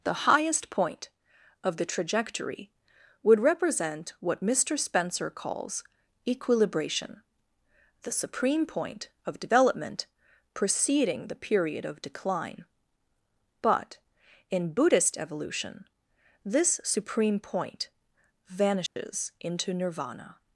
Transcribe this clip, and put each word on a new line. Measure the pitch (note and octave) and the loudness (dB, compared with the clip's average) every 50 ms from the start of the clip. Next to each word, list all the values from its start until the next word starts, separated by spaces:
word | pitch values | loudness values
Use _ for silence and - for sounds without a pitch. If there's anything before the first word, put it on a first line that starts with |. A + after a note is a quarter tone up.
| _ | _
The | - F3 | -2 -2
highest | - - - - D4+ D#4 D#4+ D#4 - - _ | 0 4 4 4 4 4 2 0 -2 -4 _
point | - - F3+ D#3 - _ - - _ _ _ _ _ _ - - _ _ - | 0 0 0 0 -2 _ -16 -20 _ _ _ _ _ _ -20 -20 _ _ -2
of | F#3 E3+ | -2 0
the | E3 E3+ | 0 -4
trajectory | E3 - - E3+ E3 - G#3+ A3+ - - - - - - - G3+ _ _ _ _ _ _ - - _ _ _ | -2 -2 -4 -2 0 0 -2 -2 -2 -6 -8 -6 -6 -8 -10 -14 _ _ _ _ _ _ -20 -20 _ _ _
would | - G3+ A3+ G#3 | 6 6 6 8
represent | A3 D4 E4+ E4 F#4 E4 - - E3+ D#3 D3+ D#3 E3 - - _ | 8 2 4 4 0 0 0 0 -2 -4 -4 -8 -12 -14 -16 _
what | - F3 - - | -2 -2 -2 0
Mister | F#3+ G#3 C4 - - - D#4 | 0 0 2 2 2 0 0
Spencer | C#4+ - - - F#3 F3 F3+ - - D#3+ D#3 | -4 -4 0 0 0 0 0 -4 -4 -6 -6
calls | _ - - - - - - - - - - - _ _ _ _ _ _ _ | _ -8 -8 -6 -6 -6 -8 -8 -8 -10 -12 -14 _ _ _ _ _ _ _
Equilibration, | A#3+ B3 B3+ - - A#3+ A3+ G#3+ F#3 - E3 D3+ - - - - - - - _ _ _ _ _ _ _ _ _ _ _ _ _ _ _ _ | -4 -4 -2 2 2 4 4 4 2 2 -2 -2 -2 -4 -4 -6 -6 -14 -18 _ _ _ _ _ _ _ _ _ _ _ _ _ _ _ _
the | - A3+ | -10 -6
supreme | A#3 - - - - - - C4 D4 D#4+ D#4+ | -6 -6 -6 -6 -4 -2 0 2 2 2 0
point | - - E3 - - - G#3 - - _ _ _ | -2 -2 -6 -6 -6 -8 -12 -16 -16 _ _ _
of | - - - | -10 -8 -8
development | - D#3+ A3 B3 C4 A#3+ - D#3 D3+ - - - - _ _ _ _ _ _ _ _ _ _ | -2 4 6 6 6 6 2 0 -6 -8 -8 -10 -10 _ _ _ _ _ _ _ _ _ _
preceding | - G#3 G3 - - - - C#4 D4 C4 F#3+ D3 G#2+ - | -2 0 0 2 0 2 2 4 2 2 2 0 -4 -6
the | - E3+ | -10 -12
period | - - - A3 G3 E3+ D#3 D3+ A#2+ C3+ | -12 -2 0 2 2 2 0 -4 -6 -8
of | D#3 D3+ - | -8 -10 -10
decline; | - C#3 _ - - F#3+ F#3+ E3 D3 G2 - - E3+ _ _ _ _ _ _ _ _ _ _ _ _ _ _ _ _ _ _ _ | -14 -14 _ -6 -4 -4 -2 -2 -4 -8 -12 -16 -20 _ _ _ _ _ _ _ _ _ _ _ _ _ _ _ _ _ _ _
but, | - A#3 G3+ - - _ - _ _ _ _ _ _ - - - _ _ | 2 4 4 4 0 _ -18 _ _ _ _ _ _ -20 -20 -20 _ _
in | F#3+ F3+ F3 E3 D3+ | -2 -2 -2 0 2
Buddhist | A#3 D4 F4 - F#3 D#3+ - - E3 | 4 6 6 6 6 4 2 0 -2
evolution, | D#3 D3 D3 D3+ D3 - - - - F#2+ - - F#3+ _ _ _ _ _ _ _ _ _ _ _ _ | -8 -8 -8 -8 -8 -6 -6 -8 -8 -8 -12 -16 -20 _ _ _ _ _ _ _ _ _ _ _ _
this | G3 G#3 D4 F4 - - - - | 0 0 2 2 2 0 0 -2
supreme | - - G#3+ - - - A#3 G#3+ G#3+ G#3 G3+ | -2 -2 -2 -2 -2 0 0 2 2 0 -2
point | - - - F#3 D#3 - - _ - - _ _ _ _ _ _ _ _ _ _ _ _ | -4 -4 -4 -4 -4 -4 -8 _ -12 -12 _ _ _ _ _ _ _ _ _ _ _ _
vanishes | F#3 F3+ G3+ G3+ G3+ F#3+ E3+ - _ - - - - - - - _ _ | 0 2 2 2 2 0 -2 -4 _ -8 -10 -8 -8 -8 -8 -8 _ _
into | - E3 F3 E3+ - G3 | -6 -6 -4 -4 -4 -4
Nirvana. | F#3 F3+ F3+ F3+ E3 D#3 C#3 B2 A2+ - E2 D#2+ - _ _ _ _ | -2 -2 -2 -4 -4 -6 -8 -8 -8 -12 -16 -18 -20 _ _ _ _